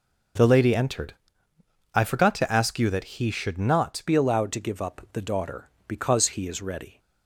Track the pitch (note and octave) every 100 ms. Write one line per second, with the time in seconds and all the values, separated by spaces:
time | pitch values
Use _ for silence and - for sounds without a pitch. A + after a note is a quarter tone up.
0 | _ _ _ - A#2+ C3 B2 A2+ C3 -
1 | D2+ - _ _ _ _ _ _ _ A2
2 | A2+ B2+ F#3+ - B2 A2+ B2 - A2+ F#2+
3 | - - A#2 - - F2 G#2 E3 B2 -
4 | - D#3 C3 A2+ G#2 A2+ G#2 F#2+ F#2 -
5 | - A#2 G2+ G2 E2 C2 - _ - G#2+
6 | - A#2+ - - F2+ E2 F#2+ F2+ - _
7 | _ _